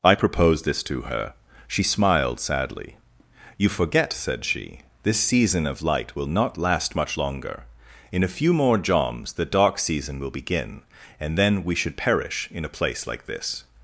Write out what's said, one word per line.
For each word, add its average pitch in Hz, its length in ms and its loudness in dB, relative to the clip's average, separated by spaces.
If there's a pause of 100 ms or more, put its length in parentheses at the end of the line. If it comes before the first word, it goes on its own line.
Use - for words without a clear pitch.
I 95 120 8
proposed 85 500 2
this 71 180 -2
to 65 180 -6
her; 57 320 -6 (340)
she - 160 -2
smiled 80 560 2
sadly. - 600 -4 (580)
"You 196 100 4
forget," - 460 0
said - 320 -6
she, - 380 -6 (200)
"this 110 160 2
season 92 480 2
of 69 160 -6
light 73 340 -2
will 71 120 -4
not 98 320 -2
last 87 360 -2
much 78 240 -2
longer. 67 460 -6 (480)
In 92 100 0
a 92 140 2
few 160 180 2
more 131 240 4
joms 65 580 0
the 85 100 -2
dark 98 340 4
season 71 400 -4
will 67 120 -6
begin, 67 500 -6 (400)
and 78 180 -2
then 101 240 4
we 85 140 0
should - 180 -4
perish - 560 -2
in 82 140 -6
a - 100 -10
place - 320 -4
like 58 200 -8
this." - 360 -8 (200)